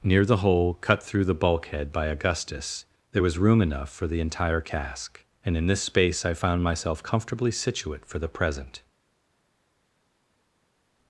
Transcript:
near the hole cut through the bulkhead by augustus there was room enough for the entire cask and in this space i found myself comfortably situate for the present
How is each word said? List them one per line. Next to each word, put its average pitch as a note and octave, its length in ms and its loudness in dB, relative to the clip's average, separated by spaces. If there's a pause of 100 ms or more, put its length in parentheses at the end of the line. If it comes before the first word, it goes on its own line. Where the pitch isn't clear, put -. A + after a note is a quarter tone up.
near G2 220 6
the G#2+ 120 4
hole F2+ 380 4
cut - 280 2
through G2 220 0
the F2+ 100 2
bulkhead D#2+ 580 0
by D#2 140 -2
augustus D#2 800 -4 (260)
there F#2+ 120 2
was F2 160 2
room A2 240 6
enough C#2+ 280 -2
for - 180 -6
the E2 140 -2
entire E2 400 -2
cask - 640 -8 (180)
and F2 140 0
in E2 100 0
this G2 140 0
space F2+ 440 2
i F2 80 0
found F2 300 0
myself E2+ 400 -2
comfortably A#2 500 -2
situate - 540 -6
for - 140 -10
the D#2+ 80 -4
present C#2 560 -4 (2250)